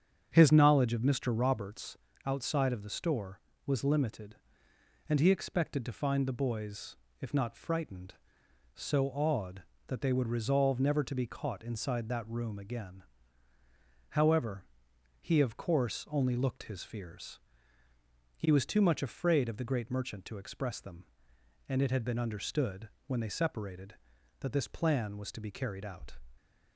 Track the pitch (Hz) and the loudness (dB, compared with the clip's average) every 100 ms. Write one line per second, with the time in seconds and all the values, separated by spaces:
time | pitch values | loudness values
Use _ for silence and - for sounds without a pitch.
0 | _ _ _ - 147 151 147 147 123 117 | _ _ _ 8 10 10 10 6 4 2
1 | 127 131 - 113 127 120 101 107 - - | 0 0 -2 0 0 0 -4 -12 -16 -16
2 | _ _ - 135 - 147 135 117 104 - | _ _ -6 -4 -2 0 0 -2 -6 -6
3 | 175 131 95 95 _ _ - 135 139 151 | -2 -2 -4 -12 _ _ -4 0 2 2
4 | 120 - 104 - _ _ _ _ _ _ | 0 -4 -16 -16 _ _ _ _ _ _
5 | - 147 170 190 - - 160 139 117 - | 0 4 4 2 0 -4 -2 -4 -6 -4
6 | 139 139 135 123 135 110 107 104 - - | 0 0 0 0 -2 -2 -6 -10 -16 -18
7 | _ _ - 143 120 - - 165 165 92 | _ _ -4 -2 -2 -6 -4 -4 -4 -10
8 | 90 - _ _ _ _ _ - - 143 | -12 -18 _ _ _ _ _ -14 -2 0
9 | 135 139 156 127 92 95 - _ - 127 | 0 0 0 0 -2 -10 -18 _ -8 -2
10 | 135 127 117 117 110 139 139 123 139 147 | 2 2 2 0 2 4 4 2 2 2
11 | 131 127 123 - 143 98 117 113 - 120 | 0 -2 -4 -4 -6 -6 -6 -4 -2 -2
12 | 110 120 113 117 117 101 98 120 95 95 | -2 -4 -4 -4 -4 -6 -6 -8 -8 -14
13 | - _ _ _ _ _ _ _ _ _ | -20 _ _ _ _ _ _ _ _ _
14 | _ 151 156 160 117 95 - _ _ _ | _ 4 4 4 0 -8 -14 _ _ _
15 | _ _ - 160 131 - - 156 120 - | _ _ 2 4 4 0 0 2 2 -4
16 | - 147 127 120 131 - - 98 - 107 | -4 0 0 2 -2 -4 -10 -10 -8 -10
17 | 87 80 - - _ _ _ _ _ _ | -10 -14 -16 -18 _ _ _ _ _ _
18 | _ _ _ _ - 147 - 208 190 156 | _ _ _ _ 4 4 4 2 4 2
19 | 135 - 175 160 117 107 120 131 117 131 | -4 -2 2 2 2 -4 -2 -2 -2 -4
20 | 127 98 - 107 - - 131 - 98 87 | -4 -10 -10 -12 -12 -6 -6 -6 -12 -16
21 | - _ _ _ _ _ - 131 135 127 | -18 _ _ _ _ _ -4 -2 0 0
22 | 117 117 120 107 - - 117 95 107 _ | -2 -2 -2 -4 -4 -2 -2 -4 -14 _
23 | - 123 110 - 165 - 101 92 98 - | -6 -4 -4 -4 -4 -4 -8 -8 -14 -18
24 | _ _ _ _ 135 139 - - 165 139 | _ _ _ _ -4 -2 -4 -2 0 2
25 | 107 104 104 - 104 - 123 98 101 87 | -2 -6 -10 -8 -10 -6 -6 -6 -10 -10
26 | - - - - _ _ _ | -10 -12 -14 -18 _ _ _